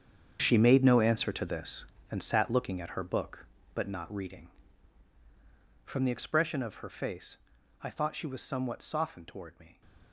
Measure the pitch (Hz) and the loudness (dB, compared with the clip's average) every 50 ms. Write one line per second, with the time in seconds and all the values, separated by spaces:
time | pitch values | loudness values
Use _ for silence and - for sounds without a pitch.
0 | _ - - - - - - - - - 123 107 110 120 131 135 131 131 123 120 | _ -20 -20 -20 -20 -20 -6 -2 2 4 6 8 8 8 8 8 8 8 8 8
1 | 110 113 113 - - 110 95 - 98 87 87 80 80 - - - - - _ - | 6 4 4 2 0 -2 -2 -4 -4 -4 -4 -6 -4 -6 -6 -6 -8 -14 _ -20
2 | - - 107 98 - - - 110 104 - 117 123 - - 95 90 85 - - 95 | -12 -8 -6 -4 -2 0 2 2 2 2 2 0 0 0 -6 -6 -8 -6 -6 -8
3 | 87 87 - 104 85 - - - - - _ _ - - - 117 101 98 95 90 | -4 -2 -2 -2 -2 -4 -12 -20 -20 -20 _ _ -20 -10 -6 -6 -4 -4 -4 -8
4 | 82 - 104 101 98 90 80 78 80 - _ - - - _ _ _ - _ - | -8 -6 -6 -6 -6 -8 -10 -16 -20 -20 _ -20 -20 -20 _ _ _ -20 _ -20
5 | - _ _ - - - - - - - - _ _ _ _ - _ - - 135 | -20 _ _ -20 -20 -20 -20 -20 -20 -20 -20 _ _ _ _ -20 _ -6 -2 0
6 | 131 127 120 - - - - 156 165 - - 139 123 110 - - - 98 - - | 0 0 0 -2 -4 0 0 0 0 0 -2 -4 -4 -6 -8 -10 -14 -12 -8 -6
7 | 143 117 92 87 - - - _ _ _ _ _ _ _ _ _ - 123 - - | -6 -6 -6 -6 -8 -10 -12 _ _ _ _ _ _ _ _ _ -12 -10 -4 -4
8 | 151 151 - - - 143 127 127 - - 143 131 131 123 117 - - - - 151 | -4 -4 -4 -6 -8 -8 -8 -8 -6 -4 -4 -4 -2 -4 -6 -6 -8 -6 -2 -4
9 | 160 - - 92 82 - - 101 87 82 _ _ 82 80 - _ _ - _ - | -4 -4 -6 -18 -18 -14 -12 -12 -12 -12 _ _ -20 -20 -20 _ _ -20 _ -20
10 | - _ | -20 _